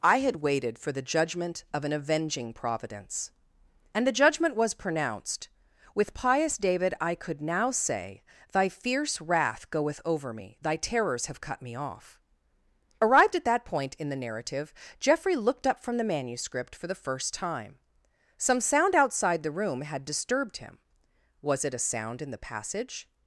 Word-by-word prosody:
I 260 - +7
had 260 -7 +1
waited 140 -6 0
for 150 - -4
the 135 -1 -6
judgment 165 +4 -1
of 150 0 -3
an 150 - -1
Avenging 150 -5 -1
Providence. 110 -4 -5 0.6
And 220 +5 +2
the 265 - +3
judgment 310 +2 +6
was 225 0 +3
pronounced. 150 - -3 0.4
With 205 -2 0
pious 275 +5 +3
David 185 -2 +1
I 170 +1 0
could 165 -2 -8
now 175 +11 +1
say, 255 - -1 0.3
Thy 190 0 +4
fierce 250 - -1
wrath 165 -1 +1
goeth 150 -2 -2
over 155 -7 -2
me; 110 0 -15
thy 155 -1 0
terrors 200 - 0
have - - -12
cut - - -8
me 125 -3 -11
off." - - -10 0.8
Arrived 300 - +9
at 350 - 0
that 235 0 +3
point 140 - -4
in 155 -3 -6
the 140 - -4
narrative, 130 +4 -6 0.3
Geoffrey 320 +6 +4
looked 250 -1 0
up 260 - +2
from 240 -1 -3
the 230 - +1
manuscript 125 - -4
for - - -9
the 190 - -3
first 130 -7 -3
time. - - -6 0.6
Some 255 -2 +3
sound 305 - +5
outside 230 - +4
the 155 - -2
room 185 -4 -2
had 140 -2 -7
disturbed 230 - -1
him. - - -17 0.6
Was 140 -1 +1
it 145 -3 -2
a 125 - 0
sound 115 +3 -2
in 145 - -8
the - - -9
passage? 195 - -7
165 Hz, 170 wpm, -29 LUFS, -, 0.8 s, Arrived